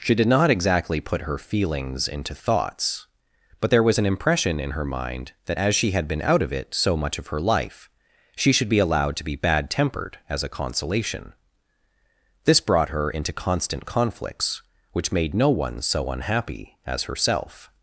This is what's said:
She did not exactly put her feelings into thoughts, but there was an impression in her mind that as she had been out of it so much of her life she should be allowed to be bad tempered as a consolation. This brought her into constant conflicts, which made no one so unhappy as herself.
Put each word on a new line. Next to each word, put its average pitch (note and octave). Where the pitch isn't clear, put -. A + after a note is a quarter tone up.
She A#2+
did G#2+
not C#3
exactly F2+
put -
her D2+
feelings C#2
into C#2+
thoughts, -
but -
there A#2
was A2+
an G#2+
impression G2
in C#2+
her D2
mind B1+
that E2+
as G2+
she A2
had F2+
been D2+
out D#3+
of C2+
it C2+
so F#2
much D2+
of D2
her D2+
life E2+
she C#3
should A#2
be G#2+
allowed D2+
to D2+
be D2
bad D2+
tempered -
as D2
a C#2+
consolation. D2+
This D#3+
brought E2
her D2+
into D#2
constant D#2
conflicts, -
which -
made E2
no C3
one C2
so C2+
unhappy C2+
as B1+
herself. -